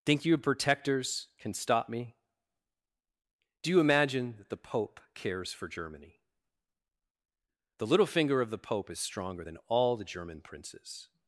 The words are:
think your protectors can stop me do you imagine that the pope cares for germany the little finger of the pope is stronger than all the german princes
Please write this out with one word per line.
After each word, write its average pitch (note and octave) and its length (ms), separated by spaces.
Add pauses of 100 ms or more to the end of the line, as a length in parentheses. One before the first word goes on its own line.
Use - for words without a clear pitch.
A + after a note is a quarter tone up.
think D3 200
your E3 120
protectors C#3 1000
can G#2 160
stop A#2 340
me A#2 280 (1500)
do D#3 80
you F3+ 100
imagine C3+ 600
that G2+ 100
the G#2+ 80
pope - 420 (140)
cares F#2 400
for - 140
germany D#2 540 (1600)
the A2+ 80
little F3 220
finger C#3 340
of A#2 80
the A2 80
pope G2+ 320
is E2+ 100
stronger F2+ 460
than D#2+ 140 (100)
all B2 300
the G#2 80
german E2+ 360
princes - 680 (180)